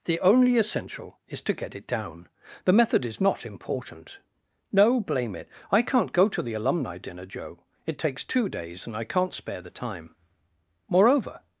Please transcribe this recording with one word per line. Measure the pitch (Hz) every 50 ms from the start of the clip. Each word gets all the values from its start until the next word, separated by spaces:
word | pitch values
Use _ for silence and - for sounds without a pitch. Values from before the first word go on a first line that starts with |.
| _
The | - 165 165
only | 180 185 240 254 254 247 247
essential | 240 220 - - 123 92 98 - - 95 90 - _ _
is | _ 143 - -
to | - 175
get | - - 92 -
it | 101 -
down, | - 123 110 107 87 78 85 87 _ _ _ _ - - - _
the | - 185
method | 226 233 - - 185 123
is | 117 110 -
not | 190 - 104 - -
important. | 107 104 - - - 143 127 - - - 82 80 - - - _ _ _ _ _ _ _ _ _ _
No, | - 190 202 233 262 254
blame | 190 - 151 131 123 113 95
it, | 82 82 _ - - - -
I | - 220 240
can't | - - 247 175 -
go | - 175 190
to | 214 - -
the | 139 120 107
Alumni | 107 110 127 165 170 127 90 87
dinner, | 92 - 98 87 90 95
Joe. | 95 - 95 82 78 85 _ _ _ _ _ _
It | - 151 -
takes | - 147 131 - -
two | - - 254 233 160
days, | 104 92 85 85 87 92 -
and | 120 107
I | 110 -
can't | - - 185 185 175 -
spare | - _ - 101 92
the | 90 87
time. | _ - 127 117 101 85 85 82 _ _ _ _ _ _ _ _ _ _ _ _ _ _ _ _
Moreover | 180 185 202 233 277 277 180 - - - _ _ _ _